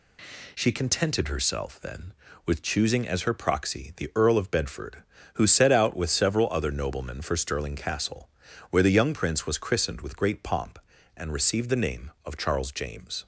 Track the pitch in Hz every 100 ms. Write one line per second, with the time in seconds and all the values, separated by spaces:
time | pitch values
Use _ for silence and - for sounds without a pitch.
0 | _ - - - - - 123 - 131 -
1 | 160 - 71 69 - 55 50 - - -
2 | 85 - - - - 82 - 107 110 123
3 | 117 90 - 113 - 71 - - 67 -
4 | - 110 110 113 95 82 73 - 53 -
5 | _ - - - 107 - 131 123 110 -
6 | 85 - 101 107 113 82 78 71 69 67
7 | 64 62 - 85 - 71 73 71 - 78
8 | - - - _ - - - 87 95 101
9 | 135 143 85 78 - 78 - 120 - 57
10 | 60 - 101 107 - 85 55 - _ _
11 | _ - 80 76 - 113 120 127 85 60
12 | 67 _ - 73 - 69 65 - 65 57
13 | - -